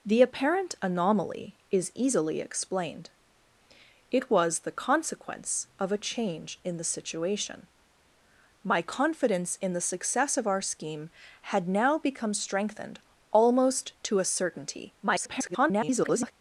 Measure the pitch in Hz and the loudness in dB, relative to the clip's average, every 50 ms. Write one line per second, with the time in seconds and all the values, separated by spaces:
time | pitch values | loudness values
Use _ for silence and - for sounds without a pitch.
0 | _ 202 214 233 247 247 - - 269 294 339 381 381 339 - _ - 190 180 175 | _ 2 6 6 6 6 6 0 0 2 2 2 0 -4 -6 _ -4 -2 0 2
1 | 175 196 214 196 160 - - - - - - _ _ _ - 190 165 - _ 220 | 4 4 4 4 2 -2 -6 -10 -10 -14 -16 _ _ _ 0 0 0 -2 _ 0
2 | 240 269 240 180 156 156 156 - - - - - - _ 190 190 175 151 - - | 0 2 2 2 0 0 -2 -4 -6 -6 -8 -8 -6 _ -4 -4 -4 -4 -8 -12
3 | 165 - _ _ _ _ _ _ _ _ _ _ _ _ - - - - _ _ | -16 -20 _ _ _ _ _ _ _ _ _ _ _ _ -20 -20 -20 -20 _ _
4 | _ _ - 254 254 - 220 180 170 170 165 - - 165 - - - - 269 320 | _ _ 0 0 2 4 4 4 4 2 0 -2 -6 -8 -8 -6 0 2 2 2
5 | - - - - - - - - - - - - - _ _ - 202 180 208 208 | 2 -4 -10 -10 -10 -12 -12 -10 -8 -6 -6 -6 -6 _ _ -6 -2 -2 -2 -4
6 | - - - 247 226 196 165 160 170 160 - _ _ 180 175 165 165 - - - | -4 -6 -4 -4 -4 -4 -4 -6 -10 -14 -16 _ _ -8 -6 -4 -4 -6 -6 -6
7 | - - - 160 165 185 208 202 - - - - - _ _ _ _ _ _ _ | -8 -8 -6 -4 -2 -2 -2 -2 -4 -8 -8 -16 -18 _ _ _ _ _ _ _
8 | _ _ _ _ _ _ _ _ _ _ _ _ _ 185 185 170 170 - - - | _ _ _ _ _ _ _ _ _ _ _ _ _ 0 0 0 0 -2 -2 0
9 | 269 320 311 - 277 233 196 180 180 - - - - 185 180 175 - - 185 180 | 0 0 2 2 2 2 2 0 -2 -4 -6 -4 -4 -2 -2 -2 -2 -4 -6 -4
10 | - - - 247 269 277 - 285 226 208 190 196 190 - - - 175 156 156 151 | -4 -2 0 0 0 2 0 -2 0 0 0 0 -2 -4 -8 -6 -8 -8 -8 -8
11 | 151 165 _ - - - - - - - - 202 175 180 185 202 233 277 302 320 | -10 -12 _ -20 -20 -20 -20 -18 -8 -2 -2 0 0 2 2 2 4 4 2 2
12 | - 285 269 - 226 214 208 - - - - 196 208 208 214 - - - - - | 0 -4 -4 -2 -4 -4 -2 -4 -4 -4 -2 -2 -2 -4 -6 -10 -12 -12 -14 -18
13 | _ _ _ _ _ _ - 214 226 240 247 262 262 262 262 - - - - _ | _ _ _ _ _ _ 4 6 6 8 6 6 4 4 2 0 -6 -8 -16 _
14 | - - 220 190 180 - - - 190 170 - 185 175 - - - - - _ _ | -4 0 0 2 2 2 0 0 -2 -2 -4 -6 -12 -10 -10 -12 -14 -16 _ _
15 | - 196 185 180 - - - 262 226 - 175 247 - - 190 208 226 233 262 226 | 0 0 0 0 -2 -6 -6 -6 -6 -4 0 2 2 2 4 2 2 2 2 2
16 | 165 - 165 233 240 - _ _ | 2 2 2 0 0 -6 _ _